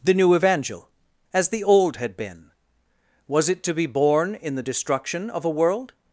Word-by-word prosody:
The 190 0 +4
new 185 -2 +6
Evangel, 185 -6 0 0.4
as 185 -1 +2
the 220 0 -5
old 195 -5 +5
had 120 -6 -7
been, 85 -8 -11 0.8
was 155 +4 +2
it 185 -1 -2
to 170 -1 -1
be 165 0 -1
born 150 +6 +1
in 155 -9 -8
the 130 - -5
Destruction 135 - -4
of 170 -7 -7
a 165 - 0
World? 175 +11 -1
170 Hz, 185 wpm, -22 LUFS, 140-185 Hz, 0.8 s, new